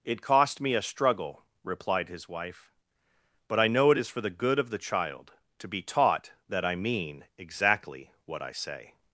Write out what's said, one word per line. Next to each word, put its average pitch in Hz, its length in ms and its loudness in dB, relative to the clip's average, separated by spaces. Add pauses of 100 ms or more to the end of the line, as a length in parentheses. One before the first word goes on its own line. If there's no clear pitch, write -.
'It 113 180 -6
cost 139 380 4
me 139 140 0
a 110 80 2
struggle,' 98 640 -2 (180)
replied 92 460 -2
his 87 180 -12
wife; 85 440 -10 (800)
'but 110 100 2
I 110 80 6
know 135 240 6
it 143 60 6
is 127 100 -2
for 120 140 -6
the 104 80 -2
good 123 280 0
of 123 120 -2
the 107 80 -4
child 78 560 -4 (240)
to - 100 -14
be 95 140 -6
taught 104 500 2 (160)
that 92 160 -2
I 90 100 0
mean 87 520 -6 (120)
exactly 85 760 -2 (100)
what 78 180 -8
I 65 100 -10
say.' 64 420 -12 (200)